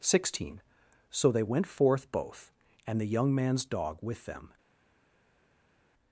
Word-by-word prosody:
Sixteen), -, -, +2 dB, 0.5 s
"So 145 Hz, -3 st, +5 dB
they 115 Hz, -2 st, +1 dB
went 130 Hz, -, 0 dB
forth 135 Hz, -1 st, +3 dB
both, -, -, -6 dB, 0.4 s
and 110 Hz, 0 st, -1 dB
the 110 Hz, -, -2 dB
young 120 Hz, +6 st, +2 dB
man's 130 Hz, -1 st, +1 dB
dog 80 Hz, -10 st, -5 dB
with 115 Hz, +2 st, -7 dB
them." -, -, -12 dB
130 Hz, 130 wpm, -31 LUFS, 110-135 Hz, 0.5 s, So